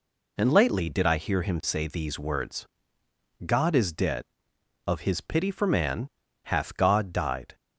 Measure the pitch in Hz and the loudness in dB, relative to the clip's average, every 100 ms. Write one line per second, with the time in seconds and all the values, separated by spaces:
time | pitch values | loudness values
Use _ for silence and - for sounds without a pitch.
0 | _ _ _ - 120 165 240 98 82 76 | _ _ _ 0 4 6 4 2 0 2
1 | 82 80 - 95 87 85 - 80 78 85 | 2 2 2 0 2 -2 -2 -4 -2 -4
2 | 78 71 73 71 60 - - _ _ _ | -4 -4 -4 -4 -4 -10 -14 _ _ _
3 | _ _ _ _ 85 120 165 151 95 80 | _ _ _ _ -2 0 2 2 0 0
4 | 87 62 - _ _ _ _ _ - 85 | -2 -2 -8 _ _ _ _ _ -4 -2
5 | - 90 - 165 190 - 202 104 73 69 | -2 -4 -2 -2 -2 -2 0 2 0 -2
6 | 131 _ _ _ - 78 - - 95 104 | -6 _ _ _ -2 -2 -2 0 2 2
7 | 98 87 76 65 58 - _ | 0 -2 -2 -4 -8 -20 _